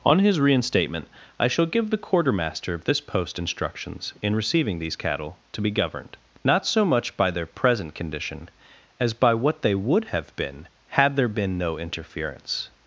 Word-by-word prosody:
On - - +7
his 200 -4 +5
reinstatement, 130 -4 +3 0.3
I 120 - +5
shall 165 +7 +3
give 220 +6 0
the 215 - +1
quartermaster 130 - 0
of 85 -1 -8
this 145 0 +2
post 90 -12 -3
instructions, 85 0 -5
in 105 +1 +1
receiving 110 - +1
these 80 -1 -4
cattle, 75 +4 -4
to - - -7
be 105 0 +1
governed, 105 - -3 0.3
not - - +4
so 220 -1 +4
much 125 -11 +1
by 95 - +3
their 85 -1 -4
present 100 -4 +1
condition 75 -3 -7 0.5
as 120 -2 +1
by 120 0 +5
what 140 +7 0
they 100 - +3
would 135 - +2
have - - -4
been 70 +5 -6 0.2
had 140 0 +4
there 130 -3 +3
been 100 -4 -2
no 85 -3 -2
interference. 80 -1 -5
110 Hz, 175 wpm, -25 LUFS, 85-140 Hz, 0.5 s, On